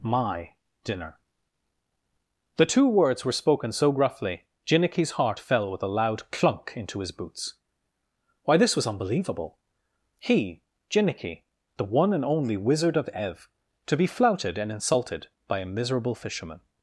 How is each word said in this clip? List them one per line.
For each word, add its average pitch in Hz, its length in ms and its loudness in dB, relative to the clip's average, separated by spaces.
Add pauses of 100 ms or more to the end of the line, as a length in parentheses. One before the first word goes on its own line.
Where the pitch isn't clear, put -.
"MY 110 520 -2 (280)
dinner." 87 360 -8 (1400)
The 160 80 6
two 269 220 4
words 175 360 2
were 131 80 0
spoken 135 400 0
so 147 200 2
gruffly, 131 540 -2 (200)
Jinnicky's 170 460 2
heart 117 280 0
fell 110 320 0
with 95 140 -4
a 98 80 -2
loud 110 400 -2
clunk - 460 0
into 101 240 -8
his 90 100 -6
boots. - 440 -12 (880)
Why, 151 120 4
this 220 220 4
was 147 100 -2
unbelievable! 101 720 -4 (580)
He, 110 440 0 (280)
Jinnicky, 151 520 0 (340)
the - 80 -4
one 143 300 2
and 151 100 0
only 135 320 0
Wizard 151 400 2
of 151 140 0
Ev, - 400 -8 (380)
to 147 100 0
be 175 100 2
flouted 170 500 0
and 107 140 -6
insulted 107 560 -2 (220)
by 98 100 -2
a 92 60 -8
miserable 120 500 -4
fisherman. 85 460 -12 (220)